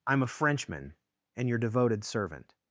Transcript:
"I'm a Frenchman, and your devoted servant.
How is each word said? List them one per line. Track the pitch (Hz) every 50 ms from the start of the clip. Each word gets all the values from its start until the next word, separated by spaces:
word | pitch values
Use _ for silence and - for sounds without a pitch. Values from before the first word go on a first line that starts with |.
| _
"I'm | 127 139 139 127
a |
Frenchman, | 120 - - 151 147 143 139 - - 87 71 69 73 76 _ _ _ _ _ _ _ _
and | - 123
your | 123 120 117
devoted | 120 113 107 127 123 120 113 104 104
servant. | - - 113 101 82 78 65 58 _ _ _ _ _